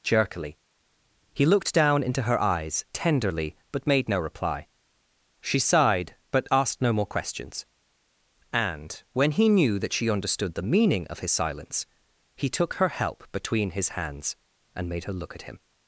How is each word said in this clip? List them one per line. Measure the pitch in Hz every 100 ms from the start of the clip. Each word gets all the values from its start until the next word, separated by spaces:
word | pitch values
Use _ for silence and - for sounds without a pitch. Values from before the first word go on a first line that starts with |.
jerkily. | - 110 107 87 76 - _ _ _ _ _ _ _
He | -
looked | 143 196 -
down | 170 151 143
into | 101 127
her | 117 120
eyes | 104 87 80 - -
tenderly | - 175 143 107 82 78 - _
but | 135 -
made | 139 127
no | 98
reply. | 80 - 87 73 - _ _ _ _ _ _ _
She | - 135
sighed | - 165 127 95 90 - _
but | 135 -
asked | 135 135 -
no | 123
more | 107
questions. | 104 - - - 65 - - _ _ _ _ _ _ _ _
And, | 123 101 78 80 - _
when | 123 147
he | 147 220
knew | 202 131 101
that | 95
she | - 113
understood | 104 95 - 95
the | 80
meaning | 92 185 226 104 85
of | -
his | 90
silence, | - 80 73 - - - _ _ _ _
he | - 135
took | - 170
her | - 180
help | - 90 - -
between | 98 - 113 101
his | 92 92
hands | - 78 71 - - _ _ _
and | - 90
made | 87
her | -
look | 92 80
at | 82
him. | - 55 _ _